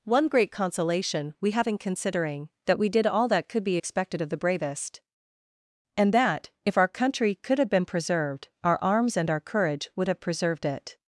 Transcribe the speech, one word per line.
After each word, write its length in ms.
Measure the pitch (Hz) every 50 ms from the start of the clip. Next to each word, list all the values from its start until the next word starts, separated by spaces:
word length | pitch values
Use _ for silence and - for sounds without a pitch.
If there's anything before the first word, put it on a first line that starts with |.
| _
One 240 | 208 233 277 311
great 240 | 302 - 254 208 -
consolation 840 | - - 196 180 - - 165 165 170 180 196 - - 156 147 151 151 _
we 120 | 196 208
have 180 | 202 233 233
in 100 | 233 208
considering 720 | 196 - 196 185 - - 202 175 180 165 151 143 143 147 - _ _ _
that 120 | - 185 -
we 100 | 214 208
did 160 | 185 220 214
all 220 | 214 - 208 240 240
that 200 | 214 175 160 -
could 160 | - 226 190
be 120 | 202 180
expected 460 | 170 - - _ 190 185 _ - 165
of 80 | 165
the 80 | 151 165
bravest, 640 | 151 - 175 185 175 156 143 139 - - - - - _ _ _ _ _ _ _ _ _ _ _ _ _ _ _ _ _ _ _
and 160 | - 202 202
that, 380 | 196 233 262 214 156 - - - _ _ _
if 100 | 208 -
our 120 | 196 185
country 460 | 185 - - 247 269 - - 240 208 196
could 240 | _ - - 262
have 120 | 269 277 202
been 160 | - 185 180
preserved, 640 | - - 175 156 - 180 165 151 143 139 139 - _ _ _
our 160 | - 175 165 -
arms 340 | - 185 202 226 240 240 -
and 140 | 185 165 160
our 100 | 156 151
courage 500 | _ - - 214 190 156 147 147 - - _
would 120 | - 185
have 120 | 190 180 _
preserved 460 | - 180 165 - 180 170 165 - -
it." 320 | 151 139 - _ - - _ _ _